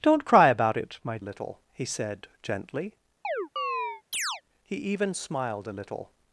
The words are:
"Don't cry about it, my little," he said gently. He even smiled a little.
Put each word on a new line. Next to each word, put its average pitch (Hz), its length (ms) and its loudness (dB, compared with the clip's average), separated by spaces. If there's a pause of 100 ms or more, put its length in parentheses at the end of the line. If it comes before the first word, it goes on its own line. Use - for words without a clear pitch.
"Don't 302 220 6
cry 185 220 10
about 113 300 4
it, - 260 -8
my 113 180 -6
little," 101 400 -12 (120)
he 135 120 -6
said 107 440 -8 (120)
gently. 139 540 -6 (1700)
He 196 100 -6
even 196 380 -2
smiled 117 540 -6
a 107 40 -8
little. 101 400 -10 (200)